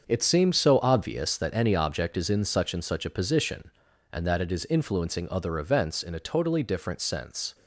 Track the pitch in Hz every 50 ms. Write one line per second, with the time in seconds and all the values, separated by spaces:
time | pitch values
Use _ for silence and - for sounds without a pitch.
0 | _ - 120 120 - - - 175 185 185 - - - 147 139 - - 127 131 110
1 | 82 - 57 60 71 - - - - 78 - 113 117 113 98 82 78 78 - -
2 | 85 85 - 95 85 - 104 104 104 - - 98 87 - - 87 - - 82 80
3 | - 85 - - 92 98 151 156 - - - - - - _ _ _ _ _ _
4 | _ _ - - 85 87 87 85 92 87 95 85 - - 165 160 147 - 104 90
5 | 85 82 - - 87 - - 95 80 85 82 80 76 90 139 135 92 80 - -
6 | - 85 85 82 _ - - 160 170 165 165 160 127 - - - - 92 85 -
7 | - - - 73 - - - - - - - _ _